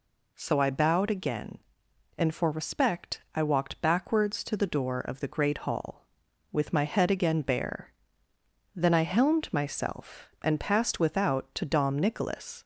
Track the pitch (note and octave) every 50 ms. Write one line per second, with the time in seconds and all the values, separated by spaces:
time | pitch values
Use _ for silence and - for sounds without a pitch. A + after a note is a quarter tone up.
0 | _ _ _ _ _ _ _ - - - D#3 C#3+ C#3 C#3 C3+ C#3 D3+ D#3 E3 F3+
1 | G3+ G3+ G#3 F#3 - D3 A#2 A2 - - - - _ _ _ _ _ _ _ _
2 | _ _ _ - - D#3+ D#3 - F3+ D#3+ D3+ D#3 - - - - C#4 A3+ F3 -
3 | - _ - - _ _ _ D#3+ D#3 D3+ D3 C3+ C#3 - - _ - D#3+ E3+ F#3
4 | - - A3+ G#3+ G#3 G#3 - - - - G#3+ G3 G#3 F3+ - D3 C3 B2+ B2+ B2
5 | - - C3 - - B2+ - - D3 D3 D3 - - - A#2+ - - - - -
6 | _ _ _ _ _ _ _ _ _ _ - D3+ D3+ - - D3+ D3 D3+ - G#3
7 | F3+ F3+ G3 F#3 - D#3+ D#3+ D#3+ C#3 - B2+ B2 - - - - - - _ _
8 | _ _ _ _ _ _ _ _ _ _ _ _ _ _ _ F3+ D#3+ F3 E3+ D#3+
9 | E3 D#3+ F3 G#3+ C4 D4 D#4+ D#4+ D4+ - - D3 D3 C#3 - - - - - -
10 | - - - - - - _ _ - D#3+ D#3 D3 - - G3+ G#3+ A#3 - - -
11 | E3+ D3+ - G3 G3+ E3 C3+ C3 - _ _ - F#3 C#3 E3 D3+ C#3 C#3 C#3 C#3+
12 | E3 A3 - - D3 - - - - - - - -